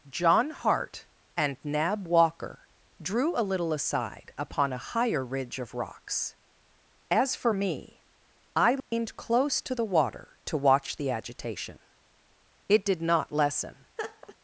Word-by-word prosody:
John 170 - +4
Hart 315 - -1 0.3
and 140 -3 +1
Nab 165 +7 -1
Walker 165 -1 +2 0.3
drew 240 - 0
a 230 - +2
little 185 -4 -1
aside 150 -2 -2
upon 140 -2 -1
a 125 - -6
higher 230 - 0
ridge 130 0 -5
of 125 -3 -8
rocks. - - -3 0.8
As 265 0 +4
for 235 -2 +2
me, 195 -1 -4 0.5
I 250 - +6
leaned 230 -4 -4
close 260 +5 +2
to 255 - -4
the 230 - 0
water 155 - 0
to - - -2
watch 140 -1 +4
the 140 -2 -2
agitation. 115 -2 -6 0.9
It 210 -1 +6
did 190 -4 +1
not 165 -1 +2
lessen. 150 -1 0
165 Hz, 135 wpm, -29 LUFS, 140-220 Hz, 0.9 s, I